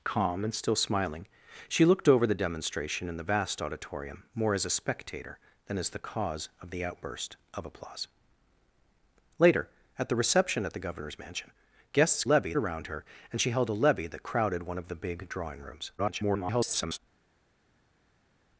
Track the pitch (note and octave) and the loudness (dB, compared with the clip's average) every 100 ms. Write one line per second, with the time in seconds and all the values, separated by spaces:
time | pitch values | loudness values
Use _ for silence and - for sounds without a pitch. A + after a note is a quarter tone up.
0 | - A2+ F#2 F2+ A2 - - A2 - G2+ | -2 0 0 0 -4 -2 0 0 2 2
1 | F#2 D#2 F#2 _ - - - - E3 F#3 | 0 -4 -12 _ -20 -20 -6 4 6 8
2 | - B2+ A2+ F#2+ F2+ D#2+ - - D2+ - | 6 6 6 2 0 -2 -4 -4 -4 -4
3 | F2+ E2 E2 G#2 F2+ - D2+ D#2 - D2 | -4 -4 0 0 0 -4 -6 -6 -8 -8
4 | C#2+ E2 - A2+ A2 G2 F2+ - - - | -8 -12 -10 -2 2 2 0 -2 -2 -4
5 | - D2 - - _ _ - G2+ E2+ - | -8 -10 -10 -16 _ _ -6 -4 -4 -6
6 | - A#2 F#2+ D#2+ - _ F2 F2 F2+ - | -6 -4 -2 -4 -8 _ -10 -4 -4 -6
7 | D2 A#1+ - - _ - D#2+ - - - | -10 -8 -10 -12 _ -10 -10 -14 -14 -12
8 | - _ _ _ _ _ _ _ _ _ | -12 _ _ _ _ _ _ _ _ _
9 | _ _ _ - E3+ F#2+ - _ _ - | _ _ _ 6 6 6 -4 _ _ -6
10 | C3 A#2 A#2 F#3 F#3+ - F#2 F2+ F2 E2 | 0 2 4 4 2 -2 -2 -4 -6 -6
11 | D2+ - E2 F2 - _ _ _ _ C#3 | -10 -10 -10 -10 -12 _ _ _ _ 2
12 | D#3+ - A#2 D3 E2 C3+ G2+ D#2+ D#2+ D2+ | 4 2 4 4 4 -2 -2 -4 -6 -10
13 | - - - A#2 B2+ A#2+ A2+ G#2 D3 F#2+ | -10 -20 -8 -2 0 2 0 4 4 4
14 | E2 - - A#2+ G#2+ F2 E2+ F2 F2 E2 | -4 -8 -2 2 2 0 -4 -6 -6 -6
15 | F#2 E2+ F2+ F#2+ D#2+ C#2+ C#2+ - - - | -4 -6 -6 -6 -6 -8 -14 -12 -12 -2
16 | G#2 - G#2 G2 F#2+ A#2+ A2+ - E2 - | -2 0 0 2 2 0 0 -2 -4 -6
17 | _ _ _ _ _ _ _ _ _ _ | _ _ _ _ _ _ _ _ _ _
18 | _ _ _ _ _ | _ _ _ _ _